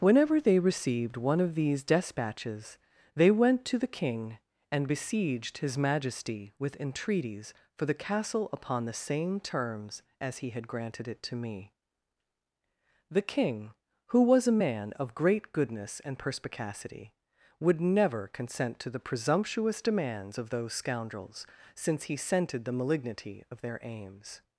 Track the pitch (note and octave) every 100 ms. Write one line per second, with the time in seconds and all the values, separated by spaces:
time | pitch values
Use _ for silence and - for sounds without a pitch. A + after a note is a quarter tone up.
0 | F#3 B3+ D4+ D#4 B3+ F#3 F3+ F3+ - A#2+
1 | A#2 A#2+ B2 E3+ F3+ D#3+ D3+ C#3+ C3+ D#3+
2 | - - A2+ - B2 G#2+ G#2+ - _ _
3 | _ D3 F3 G#3+ A#3+ B3+ - A#3+ B3+ -
4 | D3 A2+ A2 A2 _ _ _ C#3+ C#3 D3
5 | - A3 F3 B2 - - D3 B2+ C#3+ D3+
6 | C3+ - - G#2+ G2+ _ C#3 - C#3+ C3
7 | - G3 B2 G#2 G#2+ - _ - D3 C#3+
8 | - G#3 G#3+ A3 G#3+ C#3+ - B2 A#2 -
9 | - D3 F3 G3 - D#3 A#2+ A2 G#2 -
10 | _ _ C3+ - B2+ A#2 A#2 A#2 A#2 -
11 | A#2 A2 - A#2+ A#2 G2+ G2+ _ _ _
12 | _ _ _ _ _ _ _ _ _ _
13 | _ E3+ - - G3 A2 G#2+ - _ _
14 | _ A#3+ A#3+ C4 A#3+ A3 E3+ A2 G#2 -
15 | B2+ - E3 G#3 - D#3+ C3 A2+ G2+ -
16 | C#3+ C3 C#3 - C3 - G#2+ G2+ - -
17 | G#2+ _ _ _ _ _ D#3+ E3 F3+ G3
18 | G3 A2+ G2 - A#2+ - B2 A#2+ C3 A2+
19 | - B2 A#2 E3+ G#3+ - A3 G#3 - G#3+
20 | C3+ G#2+ G2 G#2 A2+ A#2+ A#2 - - B2
21 | A2+ G#2 F#2+ - - - - - - D3+
22 | - C#3+ - F#3 F3 C3 A#2 B2 B2+ D#3
23 | B2 G#2 G#2+ G2 - A#2+ A#2+ A#2 A#2 A2+
24 | F#2+ G2 - - _